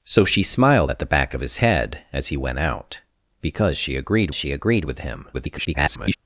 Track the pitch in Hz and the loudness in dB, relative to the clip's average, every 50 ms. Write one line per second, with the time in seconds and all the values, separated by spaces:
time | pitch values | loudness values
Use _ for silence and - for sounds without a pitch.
0 | _ - - - 98 - - 101 92 - - - 127 139 147 113 76 67 64 - | _ 4 4 4 4 6 4 2 4 2 4 4 4 6 6 4 4 2 0 -4
1 | - - 76 71 67 - - 64 64 64 - - 117 117 101 71 57 50 - - | -2 0 2 0 0 0 -4 -6 -4 -2 0 2 2 2 2 2 0 -4 -6 -14
2 | - _ - 67 - - 78 69 65 65 64 65 80 76 62 - - _ - - | -16 _ -8 -6 -4 -4 -4 -4 -4 -4 -2 -2 -2 -2 -2 -4 -10 _ -18 -18
3 | _ _ _ _ _ _ _ _ - 80 - - 110 90 71 - - - 65 67 | _ _ _ _ _ _ _ _ -6 -6 0 2 2 2 2 0 -2 -2 -4 -6
4 | 67 - 101 110 104 78 71 - - 71 69 69 - 107 117 107 80 71 65 - | -2 0 2 2 2 0 -2 -4 -4 -4 -6 -2 0 2 2 2 0 -2 -8 -6
5 | - 65 57 - - - - 65 64 73 - - - - 78 69 71 - - - | -8 -10 -10 -10 -14 -8 -10 -6 -6 -6 -8 -6 -4 -4 0 0 0 0 0 0
6 | - - - _ _ | -2 -2 -2 _ _